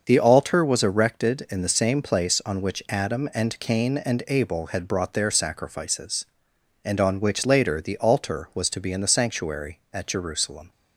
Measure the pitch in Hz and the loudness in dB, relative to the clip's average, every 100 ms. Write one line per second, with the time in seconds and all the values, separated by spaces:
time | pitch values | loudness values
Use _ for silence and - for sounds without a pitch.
0 | - 127 117 131 - 175 156 123 104 104 | 6 6 8 8 6 2 2 2 2 2
1 | 113 _ 113 135 - 95 90 - 113 139 | 0 _ -2 -2 -6 -4 -2 0 0 0
2 | - 98 87 - - 98 95 - - 104 | 0 0 0 -2 -2 -4 -4 -6 -6 -4
3 | 101 120 143 113 113 - - 113 123 139 | -2 -4 -4 -2 -2 -4 -2 0 0 -2
4 | - 120 - 139 110 85 80 95 90 92 | -2 -4 0 -2 0 -4 -4 -6 -2 -2
5 | 90 107 104 - 80 76 78 - 80 - | -2 -2 0 0 -2 -6 -10 -10 -6 -6
6 | - - - _ _ _ _ _ 107 101 | -4 -8 -8 _ _ _ _ _ -4 2
7 | 95 98 104 101 127 135 120 78 90 101 | 2 2 0 0 2 4 4 -2 -4 0
8 | 110 135 - 76 - - 87 - 92 92 | 2 2 0 -8 -6 -4 -4 -4 -6 -4
9 | 101 - 120 - 82 76 73 - _ 98 | 0 0 0 -4 -6 -6 -8 -14 _ -12
10 | - 98 85 76 - 76 82 _ _ | -6 -6 -6 -6 -6 -8 -20 _ _